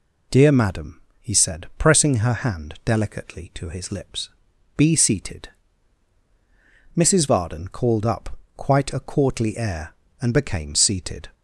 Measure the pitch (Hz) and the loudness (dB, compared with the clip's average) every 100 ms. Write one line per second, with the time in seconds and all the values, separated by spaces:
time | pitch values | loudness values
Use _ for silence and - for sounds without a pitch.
0 | _ _ _ 127 147 135 104 85 76 - | _ _ _ 6 6 6 2 -2 -12 -16
1 | _ _ - 101 - 82 - - 156 147 | _ _ -2 0 0 -4 -14 2 4 4
2 | 151 123 117 117 127 87 76 - - 110 | 4 2 0 0 -4 -6 -10 -8 -2 -2
3 | 104 - - - 82 - 87 92 87 98 | -2 -6 -14 -16 -14 -12 -10 -10 -10 -12
4 | - - - _ _ _ _ - 151 160 | -12 -12 -14 _ _ _ _ 0 2 4
5 | - 98 - 90 - _ _ _ _ _ | 2 0 -4 -14 -20 _ _ _ _ _
6 | _ _ _ _ _ _ _ _ - - | _ _ _ _ _ _ _ _ -6 2
7 | 165 190 143 107 82 80 92 - 123 113 | 4 4 4 0 0 -10 -12 -2 0 2
8 | 113 98 - - - - - 139 139 135 | 0 -2 -6 -12 -14 -10 2 2 2 -6
9 | - - 135 - 113 - 110 82 76 _ | -4 0 0 0 -4 -2 -6 -6 -10 _
10 | _ _ 120 131 - 87 73 76 - 95 | _ _ 0 0 0 -6 -4 0 0 0
11 | - 87 - _ | -6 -12 -16 _